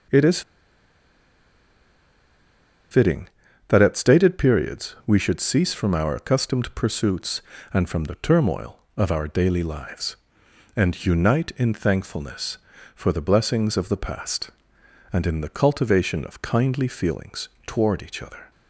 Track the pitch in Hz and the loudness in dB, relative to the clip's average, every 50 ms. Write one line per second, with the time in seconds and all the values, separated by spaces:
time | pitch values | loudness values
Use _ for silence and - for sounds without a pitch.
0 | _ _ - 139 143 160 180 - - _ _ _ _ _ _ _ _ _ _ _ | _ _ 2 4 4 4 0 0 -8 _ _ _ _ _ _ _ _ _ _ _
1 | _ _ _ _ _ _ _ _ _ _ _ _ _ _ _ _ _ _ _ _ | _ _ _ _ _ _ _ _ _ _ _ _ _ _ _ _ _ _ _ _
2 | _ _ _ _ _ _ _ _ _ _ _ _ _ _ _ _ _ _ - 131 | _ _ _ _ _ _ _ _ _ _ _ _ _ _ _ _ _ _ 4 4
3 | 113 92 71 - - - _ _ _ _ _ _ _ - - 101 104 - - - | 4 4 2 -2 -8 -18 _ _ _ _ _ _ _ 2 6 6 6 6 4 2
4 | - 123 127 170 196 180 180 - - 131 117 92 67 - - - - - - - | 4 6 6 6 6 4 2 2 2 2 2 2 0 -4 -8 -12 -14 -18 -18 -10
5 | _ - 104 98 - - 87 - - - - 160 180 - - - - 101 90 80 | _ 2 2 2 4 0 -2 -2 -4 -2 0 0 0 0 -4 -4 -2 -2 0 0
6 | 78 78 69 - _ - 131 139 - - 131 127 120 - - - - 110 - - | -2 -2 -4 -6 _ -2 0 0 0 -2 -4 -4 -4 -6 -6 -4 -4 -2 -2 0
7 | - 104 95 82 - - - - _ - - - - - - 98 87 - - 87 | 0 0 0 -2 -6 -10 -10 -10 _ -16 -20 -20 -16 -2 0 0 0 0 -2 -4
8 | 78 71 76 _ - - 165 170 143 95 67 50 55 - - _ _ _ _ - | -4 -4 -8 _ 0 2 2 4 4 0 -2 -4 -8 -14 -16 _ _ _ _ -2
9 | 104 82 87 78 76 78 _ 92 90 92 90 87 85 80 76 73 62 - - - | -2 0 0 -4 -4 -2 _ 0 0 2 0 0 -2 -4 -6 -10 -12 -14 -12 -10
10 | - - - _ _ _ _ _ _ _ _ _ _ _ _ 113 101 87 85 - | -10 -10 -12 _ _ _ _ _ _ _ _ _ _ _ _ 0 0 0 0 -2
11 | - 95 87 82 87 104 127 156 170 - - - 127 117 107 - - 107 95 95 | 0 0 2 4 4 2 2 2 -2 -6 -4 -2 -2 -2 -2 0 0 0 0 0
12 | 92 - - 82 71 65 64 - - - - - _ _ _ - - - _ - | -2 -6 -10 -10 -10 -10 -12 -12 -12 -12 -12 -14 _ _ _ -20 -20 -20 _ -2
13 | - 98 80 80 76 87 95 110 113 - 123 113 110 107 - 101 90 - 104 - | -2 -2 0 0 0 2 2 2 2 0 -2 0 0 0 -2 -2 -2 -2 -4 -4
14 | - - - - - - - - - - _ _ _ _ _ _ _ _ _ _ | -4 -8 -8 -10 -8 -8 -8 -8 -10 -12 _ _ _ _ _ _ _ _ _ _
15 | _ _ - 90 82 85 80 80 76 76 _ - - 143 143 - 131 110 101 92 | _ _ -4 -2 -2 -2 -2 -4 -6 -8 _ 2 2 2 2 0 0 2 2 2
16 | 90 - - 80 67 - - - - - - 117 123 135 127 135 131 131 - - | 2 0 -4 -6 -6 -8 -12 -14 -8 -2 0 0 0 0 -2 -2 -4 -6 -4 -4
17 | - 85 71 50 - - - - - - _ _ _ - - 117 110 107 98 76 | -4 -4 -4 -4 -12 -16 -14 -14 -14 -14 _ _ _ -8 -2 0 0 0 0 -2
18 | 76 - - - - - - - - - _ _ _ | -6 -12 -14 -14 -14 -14 -16 -20 -20 -20 _ _ _